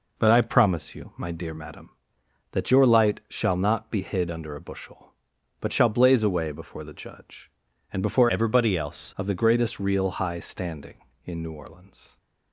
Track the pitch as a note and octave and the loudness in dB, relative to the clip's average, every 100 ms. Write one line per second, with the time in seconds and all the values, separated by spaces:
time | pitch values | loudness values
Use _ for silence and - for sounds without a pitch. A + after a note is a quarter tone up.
0 | _ _ A2 A#2 A2+ - G2+ E2+ - - | _ _ 4 4 4 4 4 2 -6 -12
1 | E2+ - F2 E2 E2 D#2 D#2 D2+ - _ | -14 -10 -8 -6 -8 -8 -12 -14 -20 _
2 | _ _ _ _ _ - - C3 C3 A2+ | _ _ _ _ _ -4 2 4 6 6
3 | G#2+ - _ - G#2+ F2+ G2+ A2 _ G2+ | 4 0 _ -4 -2 0 0 0 _ -6
4 | - G2 E2+ E2 D#2 D2 E2 D2+ - - | -2 -2 -2 -4 -8 -10 -10 -12 -14 -20
5 | - _ _ _ _ _ G#2+ - A#2+ A2 | -20 _ _ _ _ _ -6 2 2 4
6 | B2+ B2+ G#2+ F2 D#2+ D2 E2 D#2 D2+ - | 4 6 4 0 -2 -6 -10 -12 -12 -12
7 | - - - - - _ _ _ _ F#2 | -14 -16 -20 -20 -20 _ _ _ _ -4
8 | G#2+ - A#2+ F#2 A2+ A#2+ A2+ F2+ D2+ - | 0 4 4 4 2 2 2 0 -2 -6
9 | - - G2 F#2 A2+ A#2 A#2 - G2 G2 | -8 -6 -4 0 2 2 0 -2 -2 0
10 | F#2+ - F#2 F2 - - F2+ D#2 - - | 0 -2 -4 -4 -10 -6 -6 -6 -14 -18
11 | _ _ - E2+ D#2+ D#2 A1+ - F#2 - | _ _ -8 -6 -6 -8 -14 -18 -20 -20
12 | - _ _ _ _ | -20 _ _ _ _